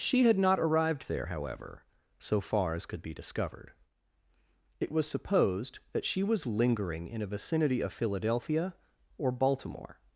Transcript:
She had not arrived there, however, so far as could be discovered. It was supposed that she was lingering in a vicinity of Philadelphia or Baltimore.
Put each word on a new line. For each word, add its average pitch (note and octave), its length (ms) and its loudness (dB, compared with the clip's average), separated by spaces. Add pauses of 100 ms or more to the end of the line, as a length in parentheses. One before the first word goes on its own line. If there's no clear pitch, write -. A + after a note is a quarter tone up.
She B3 220 4
had A3 160 6
not F#3+ 200 4
arrived D#3+ 480 2
there, C#2 200 -2
however, C#2 580 -6 (380)
so - 180 2
far F#2+ 340 0
as E2 120 -4
could - 180 -8
be D#2+ 100 -8
discovered. - 600 -6 (1040)
It D3+ 140 -2
was D#3 180 0
supposed B2 680 0 (120)
that A2 140 -2
she - 180 0
was G3+ 240 0
lingering G#2 640 0
in A2+ 120 -6
a G#2 60 -4
vicinity B2+ 540 0
of F#2 100 0
Philadelphia A#2+ 880 0 (420)
or C3+ 140 0
Baltimore. C3 680 -2 (160)